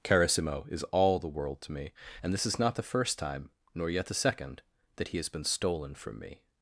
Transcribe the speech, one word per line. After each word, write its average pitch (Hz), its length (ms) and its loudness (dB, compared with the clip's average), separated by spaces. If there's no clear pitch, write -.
Carissimo 82 680 4
is 82 140 -4
all 92 340 6
the 82 80 -4
world 73 340 -4
to - 100 -10
me, 71 200 -6
and 90 100 0
this 95 140 0
is 104 120 -2
not 117 180 2
the 113 60 -4
first - 360 -2
time, 71 320 -6
nor 82 160 -2
yet 87 180 0
the - 80 -6
second, - 480 -2
that 85 120 -4
he - 80 -4
has 82 120 -2
been 78 160 -6
stolen 78 500 0
from 53 240 -10
me. - 240 -14